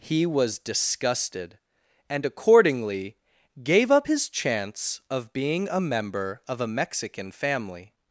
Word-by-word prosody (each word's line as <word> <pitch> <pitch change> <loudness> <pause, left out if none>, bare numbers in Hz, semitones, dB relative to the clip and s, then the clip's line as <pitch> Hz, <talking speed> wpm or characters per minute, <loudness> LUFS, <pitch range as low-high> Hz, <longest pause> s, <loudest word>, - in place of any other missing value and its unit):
He 160 +1 +1
was 130 -10 0
disgusted, - - -1 0.5
and 145 0 -3
accordingly 115 - +4 0.5
gave 200 - +4
up 285 +1 +5
his 300 -1 +2
chance 105 -1 -2
of 130 -3 -5
being 155 +9 -2
a 185 - -1
member 105 - -4
of 130 -1 -7
a 120 - -1
Mexican 100 -3 -4
family. 105 -7 -5
130 Hz, 125 wpm, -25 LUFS, 105-165 Hz, 0.5 s, up